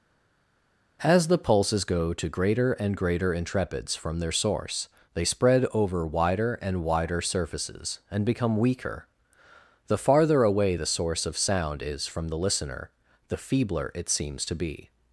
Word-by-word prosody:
As 165 +2 +6
the 180 -1 +5
pulses 105 - +3
go 85 -3 -1
to 85 +1 -4
greater 110 +9 +1
and 100 -1 -2
greater 90 0 0
intrepids 85 0 -3
from 80 0 -6
their 85 -1 -3
source - - -1 0.2
they 85 - -2
spread 125 +8 +5
over 95 -6 0
wider 90 +9 0
and 95 -3 -4
wider 80 +1 0
surfaces 85 - -3
and 105 +1 -1
become 115 -1 +1
weaker. 125 +3 -1 0.8
The - - +1
farther 150 0 +5
away 100 -4 +3
the 80 -2 -4
source 85 -2 0
of - - -5
sound 80 -7 0
is 75 -1 -4
from 80 -1 -7
the 80 0 -5
listener 80 -8 -2 0.4
the - - -3
feebler 135 -1 -2
it - - -8
seems 70 -2 0
to - - -4
be. - - -7
95 Hz, 155 wpm, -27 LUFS, 85-115 Hz, 0.8 s, As